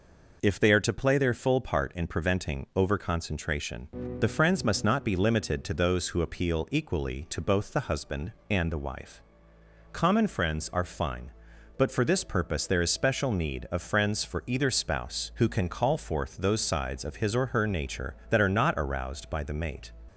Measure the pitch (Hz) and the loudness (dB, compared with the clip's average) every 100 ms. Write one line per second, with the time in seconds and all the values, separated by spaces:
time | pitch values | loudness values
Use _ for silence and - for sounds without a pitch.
0 | - - - - 104 - 110 104 95 101 | -20 -20 -20 0 0 6 6 8 4 2
1 | 135 139 131 117 131 127 - 73 67 87 | 2 4 2 2 2 2 2 0 0 -4
2 | 85 87 82 90 80 69 - - 95 101 | -2 0 2 0 -2 -6 -2 0 2 2
3 | - 85 - 78 - 73 - 58 64 - | 0 -2 -2 -6 -2 -4 -4 -10 -10 -8
4 | - - - - 160 185 120 98 104 135 | -8 0 0 4 2 4 0 2 2 2
5 | 120 90 107 113 - 73 - 82 87 90 | 0 2 4 2 0 -4 -2 0 2 2
6 | - 87 80 - 85 82 80 147 - 85 | 0 -2 -2 0 0 0 0 -4 -2 -2
7 | 67 64 78 - 82 98 - 151 - 76 | -2 -6 -8 -6 0 0 0 -4 -2 -4
8 | - 69 87 - _ 98 82 78 69 67 | -2 -6 -6 -10 _ 0 0 -2 -6 -8
9 | - - - - - - - - - - | -14 -20 -20 -20 -20 -20 -20 -20 -14 0
10 | 170 214 214 - 85 78 - 87 90 - | 2 4 2 2 0 0 -2 -2 -4 -2
11 | 78 60 64 - - - - - 131 - | -4 -4 -10 -18 -20 -20 -20 0 2 4
12 | 123 190 - 95 85 76 - 90 85 - | 2 0 0 -2 0 -4 2 2 2 2
13 | 135 131 135 95 78 65 60 87 - 104 | 0 0 0 0 0 -4 -4 -6 0 2
14 | 104 104 - - - 127 139 - - 69 | 2 0 -4 -6 -4 0 0 0 -2 -4
15 | 60 - - - 113 - 90 - 127 160 | -4 -8 -8 0 2 2 -2 0 0 0
16 | - 76 67 - 92 110 - 78 65 67 | -2 -4 -4 -2 0 0 0 -2 -2 -6
17 | 73 - 107 117 131 117 107 90 67 - | -8 -4 -2 0 0 0 0 -2 -4 -6
18 | 64 - - 110 98 101 147 - 69 67 | -8 -10 0 2 4 4 2 0 -2 -4
19 | 65 69 - 80 73 76 80 64 - - | -6 -10 -6 -6 -4 -4 -4 -8 -14 -18
20 | - | -20